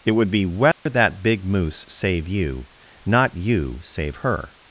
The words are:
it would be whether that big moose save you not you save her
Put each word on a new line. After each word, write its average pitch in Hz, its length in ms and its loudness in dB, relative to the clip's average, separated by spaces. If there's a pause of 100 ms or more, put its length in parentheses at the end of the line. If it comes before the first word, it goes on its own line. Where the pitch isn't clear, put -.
it 113 60 4
would 110 200 4
be 101 140 2
whether 113 440 0
that 104 320 2
big 101 240 0
moose 95 420 0
save 87 400 -2
you 73 400 -4 (380)
not 123 300 2
you 87 460 -2
save 73 360 -6
her 107 360 -4 (160)